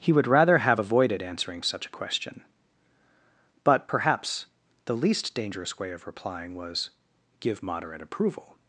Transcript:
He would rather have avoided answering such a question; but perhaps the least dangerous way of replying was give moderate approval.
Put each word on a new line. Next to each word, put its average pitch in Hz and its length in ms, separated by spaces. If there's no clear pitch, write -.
He 175 100
would 147 140
rather 156 320
have 123 240
avoided 110 420
answering 87 400
such - 240
a - 40
question; - 560
but 135 240
perhaps - 580
the 123 80
least 151 400
dangerous 98 460
way 95 120
of 87 140
replying 90 500
was 87 360
give 107 240
moderate 82 400
approval. - 540